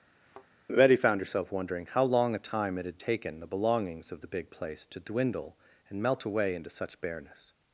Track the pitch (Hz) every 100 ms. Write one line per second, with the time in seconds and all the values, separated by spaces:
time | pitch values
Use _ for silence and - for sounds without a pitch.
0 | _ _ _ - _ _ - 123 131 123
1 | 117 101 92 101 87 95 92 87 87 127
2 | 131 123 120 107 - 110 101 92 90 82
3 | - 113 85 80 82 95 110 117 95 80
4 | - 82 82 92 82 - 82 78 - 92
5 | 85 110 131 87 73 - _ _ _ 98
6 | 117 131 113 107 98 87 78 - 90 -
7 | 87 82 71 - - _ _